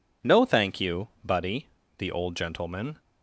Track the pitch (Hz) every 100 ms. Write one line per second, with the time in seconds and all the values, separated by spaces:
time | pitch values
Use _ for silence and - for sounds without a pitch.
0 | _ _ 123 160 254 120 98 - 92 87
1 | 104 _ - 90 90 120 - _ _ -
2 | 92 85 90 87 85 80 85 90 127 151
3 | _ _